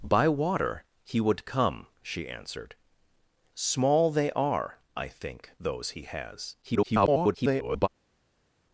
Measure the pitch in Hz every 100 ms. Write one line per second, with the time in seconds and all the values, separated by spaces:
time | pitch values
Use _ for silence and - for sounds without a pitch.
0 | - 104 151 143 160 190 60 - _ _
1 | - 113 107 98 - 131 113 58 - _
2 | - - 67 58 50 64 57 - _ _
3 | _ _ _ _ _ - - 135 131 151
4 | 165 151 147 - 139 98 55 - _ -
5 | 67 - 73 60 - _ 80 64 - -
6 | - 78 58 - - - - - 202 208
7 | 196 147 190 - 139 135 - - 98 _
8 | _ _ _ _ _ _ _